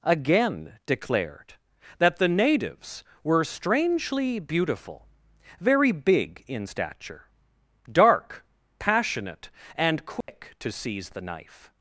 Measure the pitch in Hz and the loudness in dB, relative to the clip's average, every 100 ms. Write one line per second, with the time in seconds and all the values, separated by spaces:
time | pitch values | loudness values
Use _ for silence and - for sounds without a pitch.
0 | - 170 131 190 233 92 78 - - 131 | 2 0 2 2 2 -4 -10 -16 -4 -4
1 | - 113 82 71 - - _ _ - - | 0 0 -2 -10 -20 -20 _ _ -20 2
2 | 175 - 180 175 254 302 87 69 - - | 2 4 2 4 2 2 -2 -8 -18 -18
3 | - - 151 160 160 - 170 247 339 339 | -20 -10 0 0 0 -4 0 2 2 -2
4 | - 269 254 233 151 165 170 110 - 78 | -2 -4 -2 -4 -2 -2 0 -2 -6 -18
5 | - _ _ _ - - 190 277 277 160 | -20 _ _ _ -20 -4 2 4 2 2
6 | 185 170 82 87 - 123 101 - 82 - | 4 4 2 -8 -10 -8 -6 -6 -6 -6
7 | - 78 _ _ _ _ _ _ - 113 | -16 -18 _ _ _ _ _ _ 0 6
8 | 226 135 - - _ _ _ _ - 220 | 6 6 -2 -20 _ _ _ _ 0 0
9 | 220 - 98 80 - _ - - 165 160 | 0 -6 -8 -12 -20 _ -14 -2 0 0
10 | - - - - - - 113 - 120 101 | -6 -10 -10 -16 -20 -10 -8 -6 -8 -8
11 | 92 98 90 82 - - - _ | -8 -10 -8 -10 -12 -20 -20 _